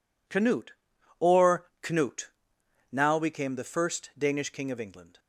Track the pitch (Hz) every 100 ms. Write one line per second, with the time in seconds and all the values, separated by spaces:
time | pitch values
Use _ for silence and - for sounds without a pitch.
0 | _ _ _ 190 233 156 - - _ _
1 | _ _ 170 180 180 170 _ _ - 165
2 | 127 - - _ _ _ _ _ _ 127
3 | 147 156 160 151 135 127 123 170 170 -
4 | - - 143 143 143 - 135 120 104 90
5 | 85 _